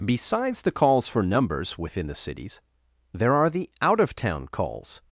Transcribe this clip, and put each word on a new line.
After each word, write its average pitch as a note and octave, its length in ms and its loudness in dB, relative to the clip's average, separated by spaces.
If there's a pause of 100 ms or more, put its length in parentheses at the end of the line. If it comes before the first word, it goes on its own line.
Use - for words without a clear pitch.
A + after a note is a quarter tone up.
Besides A3 600 -2
the F#3 80 2
calls C3+ 360 4
for - 140 0
numbers F#2 560 0
within E2 300 -6
the D2 80 -8
cities - 440 -10 (540)
there A2+ 200 2
are D3+ 180 4
the F3+ 180 -6 (120)
out G3 180 4
of G3+ 160 2
town D2+ 320 -4
calls. A1+ 540 -6 (200)